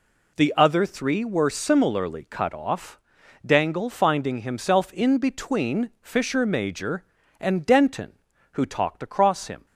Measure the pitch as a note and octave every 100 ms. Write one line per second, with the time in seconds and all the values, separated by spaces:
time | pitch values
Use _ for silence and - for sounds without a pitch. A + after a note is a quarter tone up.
0 | _ _ _ - D3 - D3+ E3 G3 -
1 | C3+ F3+ A#3 F3+ D3 - - D4 F3+ G2+
2 | F2+ D#2+ D2+ - F#2 D2+ E2 E3+ - -
3 | _ _ _ _ A#2+ C#3+ D#3 E3 A#3+ -
4 | E3+ D3+ C3+ B2 A#2 B2 - F#3+ F#3 -
5 | B3 C4+ C4 - - B3 A#2 E3 A#3+ _
6 | - A#3+ B3 C4 A#3 D3 G2 F2+ G2 F3+
7 | _ _ _ _ F#3 F#3+ D#3 C4 C#4 -
8 | F2+ _ _ _ _ - C3 - F2+ _
9 | B2+ - G3 F#3 - E2+ _